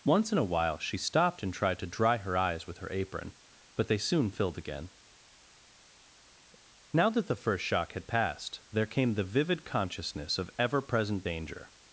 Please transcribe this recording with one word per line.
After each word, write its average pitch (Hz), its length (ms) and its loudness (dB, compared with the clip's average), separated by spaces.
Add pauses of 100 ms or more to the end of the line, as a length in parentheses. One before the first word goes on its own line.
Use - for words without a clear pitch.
Once 196 280 4
in 214 60 4
a 143 60 4
while 82 340 2
she - 200 -6
stopped 170 460 2
and 95 100 -2
tried 92 240 0
to - 80 -6
dry 113 320 2
her 95 180 -2
eyes 90 300 2
with 85 140 -12
her 90 120 -8
apron, 90 420 -4 (420)
but 113 120 2
they 110 100 2
soon 123 340 2
filled 92 260 0
again. 78 320 -8 (2000)
Now 175 180 4
that 226 180 0
the 120 80 0
first 98 280 0
shock 87 300 0
had - 140 -6
passed, 107 540 -2 (100)
there 110 140 2
came 123 280 0
the 101 100 0
vivid 147 400 0
consciousness - 720 -4
of 90 220 -4
ever 123 220 2
present 107 420 0
danger. 80 500 -6 (220)